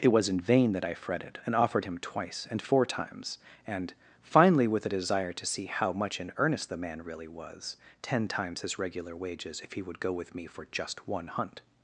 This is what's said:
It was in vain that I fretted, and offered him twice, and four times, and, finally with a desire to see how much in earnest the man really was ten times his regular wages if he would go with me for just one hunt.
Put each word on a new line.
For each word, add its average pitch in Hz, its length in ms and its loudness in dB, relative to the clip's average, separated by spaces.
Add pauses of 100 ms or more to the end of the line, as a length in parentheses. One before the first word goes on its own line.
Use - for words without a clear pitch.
It 131 100 8
was 107 180 4
in 92 100 2
vain 120 320 6
that 92 120 0
I 85 120 -4
fretted, - 500 -6
and 117 120 0
offered 113 300 2
him 90 120 -6
twice, - 540 -8
and 107 100 -2
four 131 240 4
times, - 540 -8 (280)
and, 92 280 -6 (260)
finally 156 460 8
with 107 180 0
a 104 60 0
desire 95 420 0
to - 140 -10
see 95 220 -6
how 95 260 0
much 98 260 -2
in 90 180 -8
earnest 147 320 0
the 92 60 -6
man 82 280 -8
really 80 260 -10
was - 480 -12 (240)
ten 110 260 0
times 90 360 -4
his 90 140 -6
regular 87 380 -6
wages 87 460 -8
if - 120 -16
he 101 100 -6
would 87 180 -10
go 92 100 -2
with 87 240 -6
me 85 120 -10
for 80 220 -14
just - 380 -8
one 87 220 -6
hunt. - 320 -6 (220)